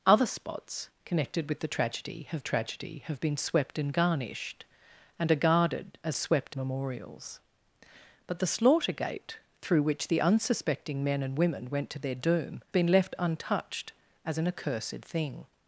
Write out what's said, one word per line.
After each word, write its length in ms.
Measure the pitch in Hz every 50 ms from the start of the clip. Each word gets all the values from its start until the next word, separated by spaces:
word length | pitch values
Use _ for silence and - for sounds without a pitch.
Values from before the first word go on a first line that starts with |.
| _
Other 200 | 196 208 208 175
spots 640 | - - - _ 80 - - _ - - - - - _ _ _
connected 420 | - 175 165 135 - - 170 151
with 120 | 143 151 -
the 80 | -
tragedy 580 | 147 - - 123 117 - - - 110 107 113 131 -
have 140 | - 147
tragedy 600 | - - - 117 113 - - - - 107 110 - -
have 140 | - 147 -
been 180 | - 151 147
swept 420 | 143 - - - 156 135 - _ -
and 120 | 143 143
garnished, 760 | 135 170 170 175 170 143 127 - - - - - - _ - _ _ _ _ _ - - - _ _ -
and 120 | 170 160
are 120 | 160 143
guarded 540 | 170 160 165 170 170 160 - - - - - _ -
as 120 | 165 147
swept 420 | - - - 160 143 - - -
memorials. 880 | 135 131 131 131 135 135 135 127 117 95 - - - - - - - _ _ _ _ _ _ _ _ - - - - - - _ _ _
But 120 | - 180 175
the 80 | 185
slaughter 460 | 170 - - 226 247 302 330 - -
gate 440 | 151 - - - - - _ - - - _ _ _ _
through 220 | - - 180 156
which 240 | 143 151 147 - -
the 140 | - 175 151
unsuspecting 840 | 143 170 208 220 - - 240 - - 180 135 - _ - 143 139
men 200 | 139 143 143 139
and 140 | 135 131 135
women 320 | 143 170 175 143 - 127 123
went 220 | 139 143 143 -
to 80 | - 139
their 160 | 139 135 127
doom 480 | 123 - 160 170 170 135 - - 120 _ _
been 180 | - 180 175
left 280 | 170 175 190 180 - - -
untouched 760 | 180 170 160 - - - 214 170 - _ - - - - _ _ _ _ _ _ _
as 140 | 170 151 156
an 80 | 165
accursed 580 | 180 180 - - 165 127 110 - - - 117 -
thing. 400 | - - 160 156 139 120 - - _ _ _ _